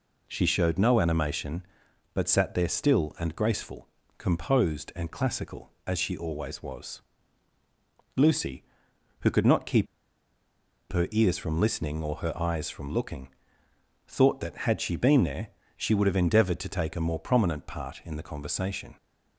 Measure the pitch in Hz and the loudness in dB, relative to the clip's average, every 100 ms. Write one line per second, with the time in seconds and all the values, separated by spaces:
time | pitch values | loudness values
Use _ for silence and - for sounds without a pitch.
0 | _ _ _ - 90 - 85 82 110 120 | _ _ _ -2 0 2 2 4 4 4
1 | 85 80 76 - 76 85 - _ _ _ | 4 2 0 -4 -6 -8 -8 _ _ _
2 | _ - 90 - 95 90 85 - 143 113 | _ -4 0 0 0 0 -2 0 2 2
3 | 76 - 85 - 110 107 - 78 _ _ | 2 -2 -6 0 -2 -2 -6 -14 _ _
4 | _ _ 104 85 - 135 90 76 - - | _ _ -2 -2 2 2 2 0 -8 -6
5 | 85 - 135 - - - - _ - 90 | -6 -2 -4 -4 -8 -10 -16 _ -6 -4
6 | - 90 82 76 69 - 73 64 - - | -2 -4 -4 -4 -6 -8 -10 -10 -12 -16
7 | _ _ _ _ _ _ _ _ _ _ | _ _ _ _ _ _ _ _ _ _
8 | _ - 151 - 71 64 _ _ _ _ | _ 4 4 4 -4 -8 _ _ _ _
9 | _ _ 113 - 107 156 - 117 - _ | _ _ 2 4 4 4 4 0 0 _
10 | _ _ _ _ _ _ _ _ _ 90 | _ _ _ _ _ _ _ _ _ 0
11 | 87 107 104 85 87 80 87 - 76 78 | 0 4 2 2 -2 0 0 0 -4 -4
12 | 76 73 85 - 85 82 76 - 71 95 | -4 -2 -4 -2 -2 -2 -4 -8 -4 -4
13 | 123 71 65 _ _ _ _ _ _ _ | -4 -10 -12 _ _ _ _ _ _ _
14 | _ - 131 - 82 - - 113 - 82 | _ 4 4 4 -8 -4 -2 0 -2 0
15 | 127 147 80 71 - _ _ _ - 104 | 4 4 4 -2 -8 _ _ _ 0 2
16 | 98 92 87 107 92 85 - - 82 87 | 4 2 4 4 4 -2 -4 -4 -4 -2
17 | 82 80 - 123 95 76 - 76 67 - | -2 -2 0 2 2 -2 -8 -10 -10 -12
18 | 85 76 - 76 73 - 95 98 60 - | -10 -10 -8 -10 -6 -4 -4 -6 -12 -20
19 | _ _ _ | _ _ _